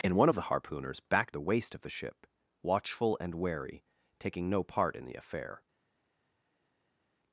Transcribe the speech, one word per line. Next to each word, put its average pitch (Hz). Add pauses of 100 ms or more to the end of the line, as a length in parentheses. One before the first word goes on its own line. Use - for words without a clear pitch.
And 90
one 127
of 160
the 87
harpooners 67
backed 101
the 73
waist 104
of -
the -
ship, - (360)
watchful 101
and 87
wary, 82 (380)
taking 90
no 98
part 87
in 62
the 62
affair. - (1700)